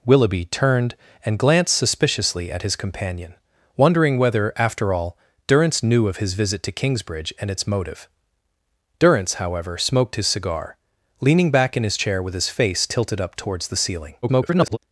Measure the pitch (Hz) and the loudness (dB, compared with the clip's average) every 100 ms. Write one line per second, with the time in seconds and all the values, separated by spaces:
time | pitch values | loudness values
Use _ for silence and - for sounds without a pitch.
0 | 120 135 110 92 87 - 135 127 120 - | 6 6 6 0 -4 0 2 2 0 -6
1 | _ _ - 107 131 165 175 - 120 - | _ _ -4 0 2 2 2 0 -2 0
2 | 147 - 104 90 87 87 104 - 98 - | -2 0 -4 -4 -6 -6 -4 -4 -6 -6
3 | 95 90 85 - _ _ _ - 143 165 | -6 -6 -12 -18 _ _ _ 2 4 4
4 | 156 127 123 113 104 - 117 - 101 90 | 2 2 2 2 -2 0 -2 0 -2 0
5 | 85 - _ _ - 139 165 - 113 120 | -4 -8 _ _ 2 4 4 0 2 2
6 | 107 90 101 92 104 101 - - 135 123 | 2 -2 -4 -2 -2 -2 -8 -4 -2 -4
7 | - 80 78 - 104 95 - 101 82 80 | -6 -8 -10 -8 -6 -4 -2 -4 -4 -12
8 | - _ _ _ _ _ _ _ _ _ | -20 _ _ _ _ _ _ _ _ _
9 | 175 131 92 - 90 87 87 87 - 131 | 4 4 0 -4 -4 -4 -6 -6 0 2
10 | 123 - 101 104 92 80 78 - _ _ | 0 -2 -2 -2 -4 -6 -8 -16 _ _
11 | _ _ 131 170 175 135 127 127 107 - | _ _ 2 4 4 2 2 0 -2 -2
12 | 107 95 92 90 - - 113 90 - - | -2 -2 -4 -4 -4 0 0 0 -2 -2
13 | 110 98 90 - 107 92 - - - 87 | -2 -4 -6 -6 -8 -6 -6 -4 -4 -6
14 | 76 - 123 131 131 175 - 113 _ | -10 -8 0 0 2 0 0 -2 _